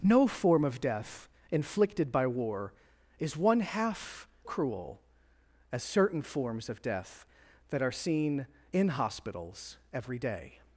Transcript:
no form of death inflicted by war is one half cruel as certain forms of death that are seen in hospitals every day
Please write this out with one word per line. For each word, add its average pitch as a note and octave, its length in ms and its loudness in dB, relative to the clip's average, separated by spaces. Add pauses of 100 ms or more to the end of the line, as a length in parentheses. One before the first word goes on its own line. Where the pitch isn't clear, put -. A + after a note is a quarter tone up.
no A#3+ 260 8
form E3 380 4
of B2 160 -2
death B2 480 -4 (220)
inflicted E3 600 0
by C3 140 2
war A2 480 -2 (460)
is D3 180 -4
one A3 220 4
half G#3+ 680 -4 (140)
cruel G2 580 -4 (720)
as B2 120 -6
certain F#3+ 380 2
forms A#2 480 -6
of A2 120 -10
death G2 440 -6 (440)
that C#3 120 -2
are B2+ 100 0
seen D3+ 560 -2 (240)
in F#3+ 180 4
hospitals G#2 840 -6 (160)
every B2 260 -6
day A#2+ 420 -6 (160)